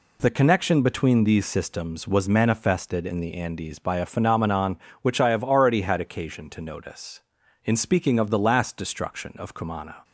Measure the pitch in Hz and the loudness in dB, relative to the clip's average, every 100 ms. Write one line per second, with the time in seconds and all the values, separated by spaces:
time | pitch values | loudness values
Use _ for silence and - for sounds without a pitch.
0 | _ _ 123 - 143 185 - 160 127 - | _ _ 0 4 4 4 2 2 2 2
1 | 131 120 107 107 - 98 - - 82 80 | 2 4 4 4 2 -4 -4 -6 -8 -8
2 | - 98 92 107 117 110 107 90 - 90 | 0 0 4 4 4 2 0 -2 -2 -6
3 | 90 87 82 85 85 82 80 73 92 90 | -4 -6 -6 -6 -8 -6 -10 -8 -4 -2
4 | 87 - 113 113 107 98 95 90 - - | -2 0 2 2 2 0 0 -4 -12 -4
5 | 131 120 123 113 127 135 131 113 95 87 | -4 2 2 2 2 4 4 2 0 -2
6 | 85 - 82 - 76 - 80 73 - - | -2 -8 -10 -10 -16 -12 -12 -12 -14 -16
7 | - - _ _ _ _ - 113 - 180 | -18 -18 _ _ _ _ -4 -2 0 0
8 | - 117 107 107 107 123 120 - 95 - | 2 0 2 0 2 2 0 -6 -10 -6
9 | 87 - 82 - - - 82 82 78 - | -8 -8 -14 -14 -14 -10 -10 -8 -12 -18
10 | _ | _